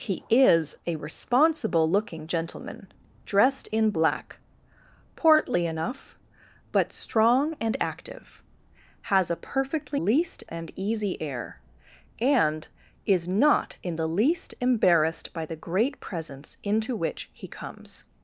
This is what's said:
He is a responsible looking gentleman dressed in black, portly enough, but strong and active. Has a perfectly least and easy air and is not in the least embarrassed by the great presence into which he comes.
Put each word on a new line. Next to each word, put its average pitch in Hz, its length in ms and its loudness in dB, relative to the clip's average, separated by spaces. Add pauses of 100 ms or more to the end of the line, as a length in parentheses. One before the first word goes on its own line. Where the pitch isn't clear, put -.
He - 300 -4
is 185 460 4 (100)
a 170 80 -2
responsible 180 920 2
looking 170 380 -2
gentleman - 680 -6 (320)
dressed - 440 2
in 220 240 2
black, 160 460 -2 (800)
portly 247 520 2
enough, 165 500 -6 (540)
but 190 200 2
strong 247 720 2
and 220 180 -2
active. - 640 -8 (720)
Has 190 160 2
a 170 60 0
perfectly 269 680 -4
least 254 520 0
and - 260 -6
easy 208 460 -2
air 123 400 -6 (580)
and 170 480 0 (380)
is 175 200 2
not 202 560 2
in 170 140 -4
the 160 120 -2
least 226 520 0
embarrassed 180 720 2
by 165 140 -6
the 160 100 -8
great 196 460 -2
presence 156 600 -8
into 220 320 -2
which 165 380 -4
he - 160 -12
comes. - 560 -8 (200)